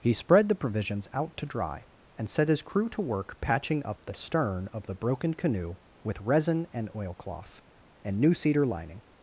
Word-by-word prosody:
He 120 - +4
spread 190 - +7
the 215 - +5
provisions 105 - -3
out 155 +4 -3
to - - -5
dry 150 - -5 0.3
and 110 - -4
set 150 +8 +2
his 155 -1 +4
crew 205 +8 0
to 215 - -4
work 105 - -4
patching 150 -2 0
up 105 - -8
the - - -7
stern 100 - -1
of 110 -3 -9
the 95 - -6
broken 130 - -1
canoe 95 - -2 0.3
with - - -4
resin 155 +9 +2
and 115 -3 -5
oilcloth 95 -4 -10 0.4
and 100 0 -3
new 155 +7 +7
cedar 150 -3 +4
lining. 85 - -5
130 Hz, 190 wpm, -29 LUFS, 100-160 Hz, 0.4 s, spread